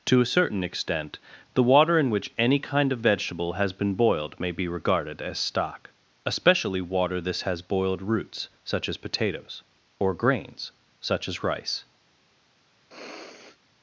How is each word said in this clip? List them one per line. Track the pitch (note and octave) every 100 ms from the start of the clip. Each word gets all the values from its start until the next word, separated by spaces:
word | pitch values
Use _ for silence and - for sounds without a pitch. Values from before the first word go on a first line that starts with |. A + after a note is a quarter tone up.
To | - B2+
a |
certain | A#2+ F3+ F3 G2+
extent | F2+ - - E2 D2+ - - - _
the | -
water | A#2+ C#3 D#3 E3
in | C3+
which | G#2 - -
any | A#2+ C#3
kind | - C#3 C#3
of | B2
vegetable | A2+ G2+ - F2 F2
has | F2 G2+
been | F#2+ G2+
boiled | F#2+ A#2 E2 D2+ -
may | F2+
be | F2 F2
regarded | F2 - F2+ D2+ D#2
as | E2+ -
stock, | - - D#2 - - _ _ _
especially | A#2 - E3+ F3+ G#2+ F#2+
water | F2 F#2 F2+ F2+
this | F2 F2
has | - F2
boiled | - F#2+ F#2+ F#2
roots, | G2 A2 - - - _
such | - F#2+ -
as | E2
potatoes; | - - A2 D2 - - _ _ _ _
or | G2
grains, | F2 A#2+ B2 - - - _ _ _
such | - F#2+ -
as | F2
rice. | F#2+ D2 - - - _ _ _ _ _ _ _ _ _ _ - C3+ D#2+ D#2 - - _ _ _